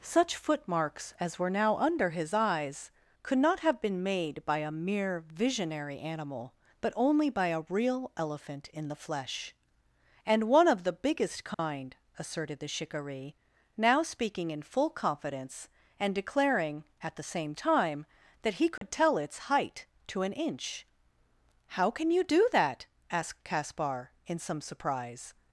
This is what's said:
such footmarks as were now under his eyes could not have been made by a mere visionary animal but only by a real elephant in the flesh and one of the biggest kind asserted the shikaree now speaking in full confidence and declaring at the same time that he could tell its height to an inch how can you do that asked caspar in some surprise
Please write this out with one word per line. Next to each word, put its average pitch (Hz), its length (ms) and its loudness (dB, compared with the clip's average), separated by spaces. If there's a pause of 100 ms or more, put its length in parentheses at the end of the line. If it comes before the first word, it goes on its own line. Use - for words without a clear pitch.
such 339 320 2
footmarks 170 840 -2
as 175 180 -4
were 180 140 0
now 214 260 2
under 269 320 2
his 160 240 -2
eyes 170 560 0 (320)
could - 160 2
not 311 220 4
have 311 200 2
been 190 220 -2
made 180 440 -2
by 151 120 0
a 151 140 -2
mere 185 560 -2
visionary 160 720 -2
animal 143 540 -8 (280)
but - 140 0
only 294 340 4
by 190 180 2
a 160 180 0
real 247 520 0
elephant 147 520 -6
in 156 180 -6
the 143 80 -6
flesh - 580 -6 (720)
and 220 240 4
one 311 180 8
of 202 180 4
the 175 160 -2
biggest - 420 0
kind 143 520 -6 (220)
asserted 151 460 -6
the 147 80 -8
shikaree 143 680 -8 (420)
now 240 240 6
speaking 196 500 -4
in 151 120 -8
full 285 260 0
confidence 139 760 -4 (320)
and 202 160 0
declaring 190 720 2 (180)
at 160 140 -8
the 151 60 -10
same 151 300 -4
time 170 520 0 (380)
that 214 120 0
he 330 140 2
could - 240 -8
tell 302 240 4
its - 340 -6
height 240 340 0 (220)
to - 140 -4
an 190 100 0
inch - 560 -6 (800)
how 190 240 2
can 320 180 -2
you 349 140 4
do 440 300 4
that 156 340 2 (240)
asked - 320 -4
caspar 143 680 -4 (140)
in 170 120 -4
some 156 220 -6
surprise 127 720 -6 (200)